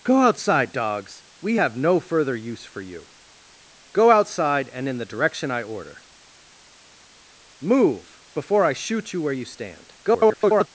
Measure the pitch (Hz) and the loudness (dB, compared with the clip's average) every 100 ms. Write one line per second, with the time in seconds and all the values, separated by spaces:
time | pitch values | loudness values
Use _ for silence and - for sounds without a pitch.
0 | - 262 247 - - 156 120 131 110 104 | 2 4 4 2 0 2 0 -2 -2 -4
1 | 98 - - - 196 226 143 113 156 180 | -8 -20 -20 -10 -2 0 0 0 0 0
2 | - 165 135 120 113 113 - 101 95 85 | 0 -2 0 -4 -8 -12 -12 -14 -14 -14
3 | 80 - - - - - - - - 190 | -18 -20 -20 -20 -20 -20 -20 -20 -6 2
4 | 233 214 202 - 151 143 127 127 135 123 | 6 6 2 -2 -2 -2 -4 -8 -6 -6
5 | 110 107 156 - 143 123 107 107 76 73 | -8 -2 -2 -2 -6 -6 -6 -12 -14 -20
6 | - - - _ _ _ _ - - - | -20 -20 -20 _ _ _ _ -20 -20 -20
7 | - _ _ _ - - 151 269 190 101 | -20 _ _ _ -20 -10 0 4 4 0
8 | - - - 156 - 202 170 131 - 220 | -10 -20 -12 -12 -2 2 2 0 -6 -6
9 | 202 185 151 135 117 - 104 82 - - | -6 -6 -4 -6 -8 -12 -16 -16 -20 -8
10 | - 226 220 214 208 208 - | -2 4 4 4 2 2 2